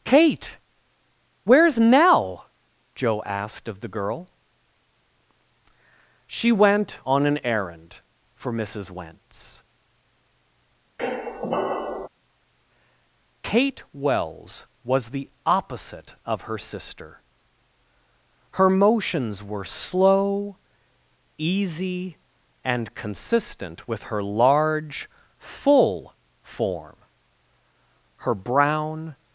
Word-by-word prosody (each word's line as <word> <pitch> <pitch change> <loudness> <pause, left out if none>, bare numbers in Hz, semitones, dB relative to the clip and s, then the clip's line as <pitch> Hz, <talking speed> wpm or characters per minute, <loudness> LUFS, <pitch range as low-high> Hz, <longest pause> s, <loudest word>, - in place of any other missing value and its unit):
"Kate, 295 +4 +4 0.9
where's 290 0 +7
Nell?" 230 - +5 0.5
Joe 110 -4 -1
asked 100 +3 -7
of 105 -4 -9
the - - -9
girl. 115 - -6 2.0
"She 235 0 +1
went 205 -1 +4
on 140 +2 +2
an 145 0 +2
errand 85 - -4 0.3
for 125 - -7
Missus 105 -4 -6
Wentz." 80 -8 -14 3.8
Kate 255 +5 +1
Wells 140 0 -3 0.2
was 125 -2 0
the 140 +1 -8
opposite - - -2
of - - -3
her - - -7
sister. - - -9 1.3
Her 190 0 +5
motions 190 - +2
were 100 -1 -7
slow, 195 - +1 0.8
easy 180 0 -3 0.5
and 120 -4 -2
consistent 105 - -4
with 115 -2 -6
her 105 -2 -4
large, 145 +8 +2 0.3
full, 280 -3 +2 0.3
form. - - -6 1.2
Her - - -1
brown 155 +7 0
145 Hz, 80 wpm, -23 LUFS, -, 3.8 s, where's